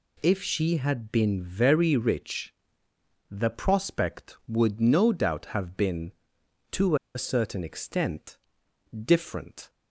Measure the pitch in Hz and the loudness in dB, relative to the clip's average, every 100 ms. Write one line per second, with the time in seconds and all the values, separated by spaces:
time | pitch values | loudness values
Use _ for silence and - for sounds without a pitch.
0 | _ _ 170 190 - - 160 165 139 131 | _ _ 0 0 -2 -2 0 0 0 -2
1 | 110 113 107 98 90 92 127 156 170 135 | 0 2 2 0 -4 0 4 4 4 2
2 | 117 82 - - - _ _ _ _ _ | 2 -2 -4 -10 -10 _ _ _ _ _
3 | _ _ _ 101 113 - - 196 - - | _ _ _ -4 -2 0 2 2 0 -2
4 | 87 - - - - 113 113 107 117 151 | -2 -4 -20 -20 -4 2 2 4 4 4
5 | 233 180 92 78 - 101 90 92 98 85 | 4 2 -2 -2 -4 -6 -6 -2 -2 -2
6 | 85 _ _ _ _ _ _ - 196 151 | -6 _ _ _ _ _ _ -2 2 2
7 | _ - - 127 110 98 82 - - 180 | _ -10 -2 -2 -2 -4 -6 -10 -6 -4
8 | 139 78 - - _ _ _ _ _ 110 | -4 -6 -12 -20 _ _ _ _ _ -12
9 | 113 170 - 85 - - - _ _ | 2 2 2 -10 -10 -18 -20 _ _